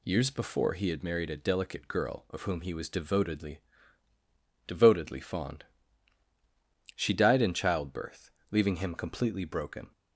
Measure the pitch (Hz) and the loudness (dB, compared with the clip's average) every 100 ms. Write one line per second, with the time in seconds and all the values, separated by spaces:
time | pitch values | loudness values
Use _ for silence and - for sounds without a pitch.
0 | - 95 135 - - - 90 87 95 78 | 2 2 2 -2 -4 0 0 0 -2 -2
1 | 85 85 80 76 95 92 92 85 - 92 | -4 -4 -4 -4 -2 0 -2 -8 -4 -4
2 | 69 - _ - - 87 87 82 78 92 | -4 -8 _ -8 -6 -4 -4 -6 -6 -6
3 | 78 101 98 78 78 - _ _ - _ | 0 0 0 -4 -8 -12 _ _ -20 _
4 | _ _ _ _ _ _ - 87 113 101 | _ _ _ _ _ _ -12 8 8 8
5 | 78 65 - 90 69 73 - _ _ _ | -2 -10 -6 -6 -6 -10 -18 _ _ _
6 | _ _ _ _ _ _ _ _ - - | _ _ _ _ _ _ _ _ -20 -6
7 | - 90 107 131 104 85 92 82 69 - | -2 4 6 6 2 2 0 0 -2 -8
8 | - - - _ _ 107 101 87 90 82 | -10 -14 -20 _ _ 2 2 0 -4 -4
9 | 85 - 120 95 87 82 73 - - _ | -8 -2 -2 -2 -4 -6 -6 -10 -14 _
10 | _ | _